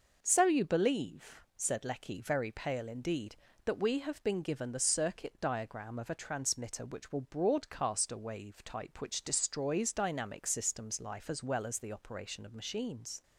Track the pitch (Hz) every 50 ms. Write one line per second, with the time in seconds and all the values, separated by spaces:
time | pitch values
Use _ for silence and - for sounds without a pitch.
0 | _ _ _ _ _ - - 359 370 370 311 277 190 - 170 165 185 254 285 208
1 | 131 92 - - - - - - - _ _ - - - 131 110 - 127 123 -
2 | - - 107 92 120 - 147 139 120 110 - - - 151 135 123 113 113 117 123
3 | 123 165 175 139 104 104 - - - - - _ _ - - - 190 220 254 277
4 | 277 294 294 - _ 214 196 185 165 - 151 131 127 123 120 131 - - - -
5 | 156 170 - - - - _ _ - 143 123 113 110 110 - 113 107 110 120 120
6 | 117 - 160 - - - 151 139 131 - - 127 120 113 - - 123 127 143 -
7 | - - - 139 131 _ - 147 175 208 285 302 - _ - - 135 113 107 -
8 | - - 120 107 107 113 110 104 101 104 - - - - - 113 - - _ -
9 | - - - - - - - - - - - 151 135 143 156 180 226 233 - -
10 | 202 185 156 135 113 101 104 - - - - 123 - - - - 113 110 - -
11 | 120 107 101 104 - - - - - 127 135 117 107 117 117 - - 104 107 101
12 | - - 110 98 104 104 - - 104 104 113 113 - - - 214 254 233 151 110
13 | 113 - - - _ _ _